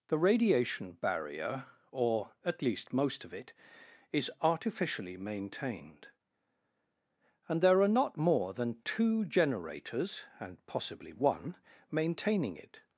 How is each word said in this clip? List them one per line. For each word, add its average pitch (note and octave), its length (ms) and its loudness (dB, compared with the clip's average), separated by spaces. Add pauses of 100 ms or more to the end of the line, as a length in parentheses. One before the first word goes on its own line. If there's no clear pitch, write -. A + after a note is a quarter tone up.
"The D#3+ 100 0
radiation D#3+ 760 4
barrier, E2 720 -2 (260)
or A#2 400 0 (120)
at E3+ 180 -4
least - 320 -2
most C3 300 0
of E2+ 100 -14
it, G#2 200 -12 (580)
is D3 200 -2 (100)
artificially D#3+ 760 -2
maintained. G2 920 -8 (1400)
And E3 140 0
there F#3 200 6
are G3+ 60 6
not A3+ 300 2
more C3+ 360 2
than A#2 300 -2
two A3 420 0
generators, B2 1000 -2 (160)
and F2+ 260 -12
possibly - 480 -8
one, A2 460 0 (340)
maintaining D#3+ 680 -2
it." - 240 -20 (160)